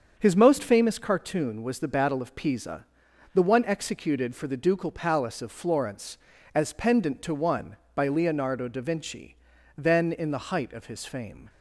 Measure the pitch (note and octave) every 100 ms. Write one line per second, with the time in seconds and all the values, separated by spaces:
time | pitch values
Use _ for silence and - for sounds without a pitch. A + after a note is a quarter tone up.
0 | _ _ G#3+ F3 B3 C#4 - A#3 A3+ -
1 | - F#3 - F#3 C3 G#2+ A#2 B2+ D3+ C#3
2 | C#3 C3+ A#2+ - D#3+ B2 E2 D#2+ - _
3 | _ _ - F#3 F3+ A#3 A3 G3+ - F#3+
4 | E3 C#3 B2 - D3 C3 E3+ F#3+ E3+ -
5 | E3+ D#3+ A#2 - A#2 - F3 D#3 A2+ G2+
6 | - - _ _ - D3+ D3+ - A3+ A#3+
7 | E3 C3+ - D3 E3 C3 - G2+ _ -
8 | C#3+ C#3+ E3+ D3+ C3 B2+ B2 B2 B2 E3
9 | - - - _ _ _ _ - D3+ E3+
10 | E3 E3 D#3+ C3+ - F#3 A#2+ A2+ - A2
11 | - C3 G#2 - G#2 _